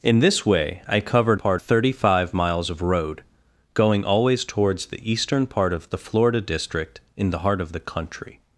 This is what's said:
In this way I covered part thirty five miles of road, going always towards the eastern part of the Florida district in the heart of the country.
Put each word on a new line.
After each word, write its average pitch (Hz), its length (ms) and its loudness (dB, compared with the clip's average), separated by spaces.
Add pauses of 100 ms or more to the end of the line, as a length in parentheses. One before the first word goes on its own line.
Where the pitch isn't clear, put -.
In 113 160 4
this 180 260 2
way 82 420 2
I 104 120 0
covered 110 400 2
part 95 260 0
thirty 120 340 0
five 92 420 0
miles 87 340 -2
of 85 140 -6
road, 85 400 -2 (500)
going 107 320 2
always 120 400 2
towards 98 420 0
the - 240 -8
eastern 131 360 0
part 92 260 0
of 82 160 -8
the - 80 -6
Florida 113 460 0
district 80 580 -6 (160)
in 98 140 0
the 85 80 -4
heart 98 220 -2
of 82 120 -8
the 85 80 -8
country. - 600 -12 (160)